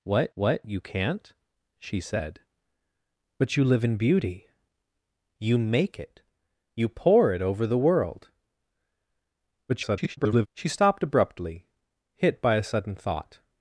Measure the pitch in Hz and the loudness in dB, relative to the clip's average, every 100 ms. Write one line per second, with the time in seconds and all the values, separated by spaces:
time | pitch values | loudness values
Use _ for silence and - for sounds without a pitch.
0 | - 104 165 - 101 - 110 98 - 98 | 0 0 0 -2 -2 -2 -4 -10 -6 -4
1 | 98 202 - _ _ _ _ _ - 98 | -2 -4 -10 _ _ _ _ _ -8 -6
2 | - 104 78 - _ _ _ _ _ _ | -4 -6 -6 -12 _ _ _ _ _ _
3 | _ _ _ _ 131 143 131 123 117 107 | _ _ _ _ -2 2 2 2 2 0
4 | 113 185 95 90 _ _ _ _ _ _ | 2 2 0 -8 _ _ _ _ _ _
5 | _ _ _ _ 110 120 110 120 190 - | _ _ _ _ 0 2 2 0 0 -6
6 | - _ _ _ _ _ _ - 113 - | -16 _ _ _ _ _ _ -4 -4 0
7 | 165 220 156 90 92 98 113 123 147 180 | 4 4 4 2 -2 0 0 2 2 2
8 | 90 - - _ _ _ _ _ _ _ | -2 -8 -20 _ _ _ _ _ _ _
9 | _ _ _ _ _ _ - 113 - 101 | _ _ _ _ _ _ -6 -6 -2 -4
10 | - - 104 117 107 - 165 - 202 196 | -4 -2 2 2 0 -6 -8 2 2 2
11 | 156 135 98 - 87 82 _ _ _ _ | 0 2 2 -2 -10 -10 _ _ _ _
12 | _ _ 180 - 123 110 104 110 101 95 | _ _ -2 2 2 2 0 -4 -4 -8
13 | 101 80 - - _ _ | -4 -6 -8 -20 _ _